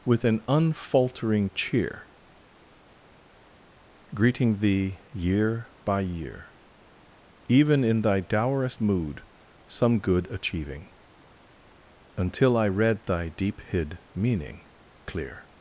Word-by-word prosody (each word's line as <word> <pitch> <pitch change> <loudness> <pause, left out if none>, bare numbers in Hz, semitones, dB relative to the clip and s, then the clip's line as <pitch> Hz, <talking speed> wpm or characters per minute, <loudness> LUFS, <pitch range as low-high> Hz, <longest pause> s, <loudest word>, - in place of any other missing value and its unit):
With 120 -1 +2
an 110 -2 +2
unfaltering 125 -8 +1
cheer. - - -2 2.1
Greeting 120 0 +3
thee 95 -3 0
year 105 +5 -1 0.2
by 100 -1 0
year. 90 -4 -7 1.0
Even 145 +1 +6
in 115 -1 +2
thy 100 -3 +2
dourest 125 +6 -1
mood 90 - -1 0.4
some 120 -2 +3
good 90 -2 0
achieving. 80 -8 -6 1.2
Until 120 +7 +3
I 110 -2 +3
read 110 +2 +1
thy 85 -3 -2
deep 95 +6 -4
hid 85 -2 -5 0.2
meaning 100 -4 -3 0.4
clear. - - -9
105 Hz, 95 wpm, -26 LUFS, 95-120 Hz, 2.1 s, Even